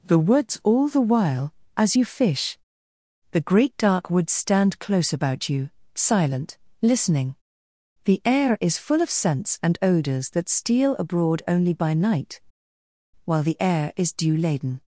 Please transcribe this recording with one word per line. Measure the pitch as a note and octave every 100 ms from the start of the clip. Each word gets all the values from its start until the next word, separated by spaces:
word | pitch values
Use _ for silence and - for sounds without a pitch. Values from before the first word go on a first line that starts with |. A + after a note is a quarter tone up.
THE | - E3+
WOODS | D#3+ C4+ - -
All | G#3+ A#3+ D4
the | C#4+ A3
while, | A#3 F3 C3 C#3+ - - -
as | G#3+
you | B3+ B3
fish, | - A#3 C#3 - - _ _ _ _ _ _ _
the | E3+
great | - F#3+ B3+ -
dark | G#3+ F#3 -
woods | F3 E3+
stand | - - G3 G3 -
close | - F#3+ D#3+
about | C#3+ C#3 C3 -
you, | C#3 C3+ - -
silent, | - - G#3+ D3 C3 D3+ - - -
listening. | A3+ B3 - D3 C3 - _ _ _ _ _ _
The | - F#3+
air | A#3 C4+ C#4 G#3+
is | F3 -
full | - D#4
of | E4+
scents | - F3+ C3+ G3+ -
and | E3+ E3+
odors | F#3+ F3 C#3+ C3 C3
that | E3+ -
steal | - - A#3+ C#4 C4
abroad | E3+ F3 E3 E3 -
only | F3 F3
by | E3 D#3+
night, | D#3+ G#3 E3+ - - - _ _ _ _ _ _ -
while | - D#3+
the | D3+ D#3
air | F#3 E3 D3 -
is | F3
dew | - D#3+ D#3
laden. | E3 C#3 C3 B2+ _